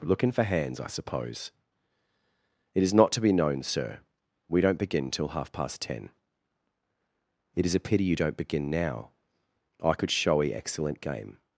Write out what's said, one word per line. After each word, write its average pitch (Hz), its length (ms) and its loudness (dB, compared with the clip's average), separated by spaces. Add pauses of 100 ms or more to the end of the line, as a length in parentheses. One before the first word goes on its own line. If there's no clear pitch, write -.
'Looking 95 300 2
for 123 120 2
hands, 78 360 -2
I 58 80 -8
suppose?' - 640 -8 (1200)
'It 95 80 4
is 95 120 4
not 107 180 8
to 117 100 -2
be 107 100 6
known, 76 300 2
sir. 64 380 -6 (480)
We 85 140 4
don't 95 180 4
begin 73 320 -2
till 76 180 -4
half 71 220 -6
past - 300 -8
ten.' 53 300 -8 (1400)
'It 87 100 0
is 87 100 0
a 92 60 2
pity 101 240 0
you 87 100 2
don't 76 220 -2
begin 73 340 -4
now. 76 400 -4 (720)
I 80 120 4
could - 160 -2
show 78 300 2
'ee 71 120 0
excellent 73 480 -6
game.' 53 380 -8 (180)